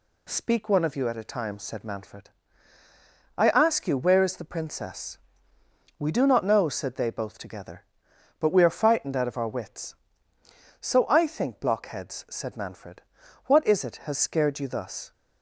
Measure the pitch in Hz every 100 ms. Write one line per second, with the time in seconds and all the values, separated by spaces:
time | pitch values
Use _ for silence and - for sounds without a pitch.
0 | _ _ - - - 233 - 196 160 139
1 | 123 113 110 131 110 104 - 104 110 98
2 | 92 101 - _ _ _ _ _ _ _
3 | _ _ _ - 220 - 320 - - 135
4 | 165 185 190 - 156 165 160 - 98 -
5 | - - _ _ _ _ _ _ _ _
6 | 147 185 277 247 180 208 160 - 135 127
7 | 120 110 110 - 101 107 95 90 _ _
8 | _ _ _ _ 160 180 170 - 220 226
9 | 139 131 123 123 113 120 107 - - _
10 | _ _ _ _ _ _ - _ - 254
11 | - 277 330 - 147 - 131 113 - 107
12 | 92 - - - 131 117 98 - 87 87
13 | _ _ - _ - 294 311 208 120 -
14 | - 139 - 160 151 139 135 120 95 -
15 | - _ _ _